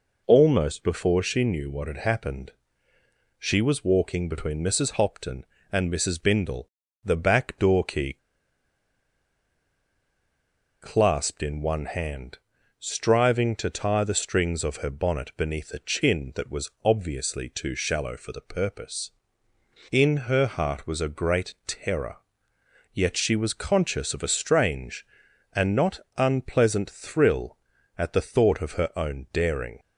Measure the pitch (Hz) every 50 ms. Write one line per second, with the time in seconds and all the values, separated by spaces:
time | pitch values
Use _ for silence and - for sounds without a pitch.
0 | _ _ _ _ _ - 113 135 151 160 139 92 76 73 - - _ 90 85 -
1 | - 92 87 90 92 - - 127 123 120 92 76 71 71 69 71 71 73 76 71
2 | - 113 113 110 - 71 67 67 65 - _ _ _ _ _ _ _ _ _ _
3 | _ _ _ _ _ _ _ _ - - - 98 110 139 147 - - 92 92 92
4 | 92 - - 90 87 82 82 78 - 80 76 78 82 92 - - 143 - - -
5 | 107 98 _ - - - 64 65 - _ _ _ _ _ - 95 92 87 85 82
6 | - 95 87 82 - 101 104 107 92 - 67 62 - _ _ _ _ _ _ _
7 | _ 92 85 82 82 95 104 127 - - - _ 101 95 95 92 82 - - -
8 | 69 69 - _ _ _ _ _ _ _ _ _ _ _ _ _ _ _ _ _
9 | _ _ _ _ _ _ _ _ _ _ _ _ _ _ _ _ _ _ _ _
10 | _ _ _ _ _ _ _ _ _ _ _ _ _ _ _ _ - - - 110
11 | 107 101 78 71 - - - _ 78 73 76 76 76 78 80 78 73 - - 90
12 | 82 76 71 65 65 65 - _ _ _ _ _ _ _ _ _ - - - -
13 | - 117 113 117 123 123 120 120 120 117 110 - - 92 - - - 104 104 104
14 | 104 101 98 - - - - 95 87 85 85 78 78 76 73 - - 73 69 71
15 | 90 90 85 69 64 - _ - 80 78 78 78 - - - - _ - - -
16 | - 143 95 78 67 65 - - - - 76 71 71 - _ _ - 107 113 107
17 | 90 87 71 64 - - - 65 64 62 _ - - 71 62 - - - 82 76
18 | 69 60 60 - - - - - _ _ - 87 95 101 _ - - - - -
19 | - - _ _ _ _ _ _ _ _ _ _ _ _ _ _ - - - 127
20 | 139 151 151 143 123 113 131 131 135 120 - - 78 71 71 71 - - 80 78
21 | 80 76 76 - 85 82 87 90 92 - - _ _ - - - - 98 95 76
22 | 65 55 - - _ _ _ _ _ _ _ _ _ _ _ _ _ _ _ 98
23 | 90 87 - - - - - 107 110 110 - _ - - 202 196 175 - - 71
24 | 67 - - 69 - - - - - - 156 165 123 87 71 67 64 60 - -
25 | - _ _ _ _ _ _ _ _ _ _ 98 95 95 101 120 156 196 - -
26 | - _ _ - 131 131 135 131 - - - 131 117 110 107 101 101 - - -
27 | - - - 160 147 110 73 64 60 62 - _ _ _ _ _ _ _ _ -
28 | 87 - - - - - - 127 117 104 90 - 87 73 - - 85 - - 90
29 | 80 76 69 67 65 _ - 80 85 85 76 65 62 60 57 - _ _ _